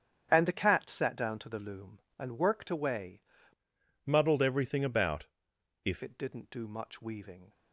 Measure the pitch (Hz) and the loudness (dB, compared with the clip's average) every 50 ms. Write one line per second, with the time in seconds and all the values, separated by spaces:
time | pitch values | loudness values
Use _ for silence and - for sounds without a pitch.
0 | _ _ _ _ _ _ 160 160 170 175 175 - - 208 190 - - - - - | _ _ _ _ _ _ 6 6 6 4 0 2 4 4 4 4 0 -6 -2 0
1 | 151 120 120 117 123 110 110 107 - 117 113 104 104 104 98 95 95 92 110 98 | 0 0 0 0 -2 -2 -2 -6 -8 -8 -8 -6 -6 -6 -8 -10 -12 -16 -18 -20
2 | _ _ _ - 135 127 120 117 165 196 214 - - - 175 151 147 139 123 107 | _ _ _ -10 -10 -8 -4 0 2 2 2 0 -4 -6 -4 -2 0 -2 -2 -2
3 | 95 90 92 - _ _ _ _ _ _ _ _ _ _ _ _ _ _ _ _ | -6 -10 -14 -18 _ _ _ _ _ _ _ _ _ _ _ _ _ _ _ _
4 | _ 139 147 151 147 160 151 131 139 135 127 143 131 - - 139 139 135 117 113 | _ 2 2 4 6 4 4 4 4 2 2 0 -2 0 0 -2 -2 2 2 2
5 | 98 82 76 73 - _ _ _ _ _ _ _ _ _ _ _ _ 98 90 - | 2 2 0 -2 -6 _ _ _ _ _ _ _ _ _ _ _ _ -2 -2 -2
6 | 131 - - - 143 120 - 117 - _ - 123 113 107 104 110 110 _ - - | -6 -12 -8 -8 -8 -6 -6 -10 -12 _ -8 -8 -8 -6 -6 -8 -8 _ -12 -10
7 | 110 113 110 104 95 101 87 92 90 104 _ _ _ _ | -8 -8 -8 -8 -10 -14 -16 -16 -18 -20 _ _ _ _